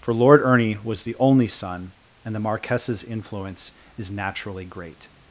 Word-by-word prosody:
For 120 Hz, -, -2 dB
Lord 135 Hz, +6 st, +8 dB
Ernie 120 Hz, -4 st, +3 dB
was 110 Hz, -4 st, -4 dB
the 115 Hz, -1 st, -7 dB
only 130 Hz, -1 st, +5 dB
son, 90 Hz, -3 st, -6 dB, 0.3 s
and 110 Hz, -, -7 dB
the 110 Hz, -, -6 dB
Marquess's 110 Hz, +1 st, -3 dB
influence 105 Hz, -5 st, -7 dB, 0.3 s
is 105 Hz, -5 st, -7 dB
naturally 100 Hz, -1 st, -7 dB
great. 90 Hz, -3 st, -16 dB
110 Hz, 160 wpm, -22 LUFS, 95-120 Hz, 0.3 s, Lord